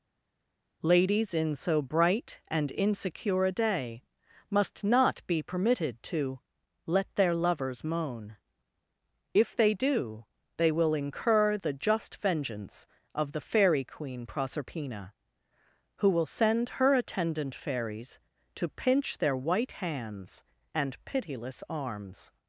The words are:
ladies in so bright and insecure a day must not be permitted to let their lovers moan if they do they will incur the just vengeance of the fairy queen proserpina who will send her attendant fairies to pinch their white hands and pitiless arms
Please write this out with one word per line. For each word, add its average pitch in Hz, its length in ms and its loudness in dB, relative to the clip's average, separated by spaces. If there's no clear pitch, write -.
ladies 180 520 4
in 160 200 2
so 156 240 0
bright 165 680 0
and 151 240 0
insecure 190 760 0
a 190 60 0
day 160 500 -2
must 202 340 0
not 220 440 4
be 160 160 0
permitted 180 580 0
to 135 380 -2
let 190 200 2
their 180 180 4
lovers 160 500 -2
moan 131 540 -6
if 220 200 6
they 214 200 4
do 147 500 0
they 165 160 4
will 160 220 4
incur 208 640 2
the 151 160 -2
just 214 420 -2
vengeance 131 680 -4
of 147 180 -2
the 147 100 -6
fairy 180 420 4
queen 127 420 -8
proserpina 131 880 -6
who 202 120 2
will 165 320 0
send 233 400 0
her 269 140 4
attendant 165 600 -2
fairies 117 640 -6
to - 160 -4
pinch - 480 0
their 139 180 0
white 175 360 -2
hands 113 600 -6
and 139 300 -2
pitiless 131 640 -6
arms 107 640 -8